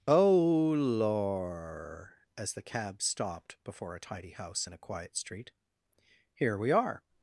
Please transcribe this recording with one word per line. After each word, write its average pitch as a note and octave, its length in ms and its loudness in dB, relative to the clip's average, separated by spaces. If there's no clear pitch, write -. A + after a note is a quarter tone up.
Oh, E3 640 6
Lor'!" G2 1500 -2
as G#2 180 -8
the - 100 -10
cab G#2 400 -6
stopped - 600 -4
before F#2 320 -10
a F2 40 -14
tidy F2+ 320 -12
house - 360 -8
in F2+ 60 -14
a F2 60 -16
quiet F2 400 -10
street, - 340 -10
"here A2 240 0
we A2+ 140 0
are." G#3 320 0